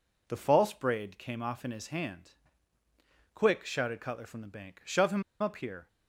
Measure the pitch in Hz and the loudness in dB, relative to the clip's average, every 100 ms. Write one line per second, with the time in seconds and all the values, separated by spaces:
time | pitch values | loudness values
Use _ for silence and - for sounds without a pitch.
0 | _ _ _ 117 - 151 208 - 131 113 | _ _ _ -4 6 6 6 0 -2 0
1 | 104 95 - 117 117 117 127 110 - 160 | -4 -10 -10 -6 -4 -4 -8 -8 -8 -6
2 | 143 87 90 _ _ _ _ _ _ _ | -6 -8 -20 _ _ _ _ _ _ _
3 | _ _ _ - 214 175 - - 120 113 | _ _ _ 2 4 4 -2 -2 -2 -2
4 | - 117 113 117 104 107 95 - - - | -6 -8 -10 -12 -12 -14 -16 -16 -2 4
5 | 190 196 - _ 208 - 120 92 - _ | 4 2 -4 _ -4 -2 -8 -8 -14 _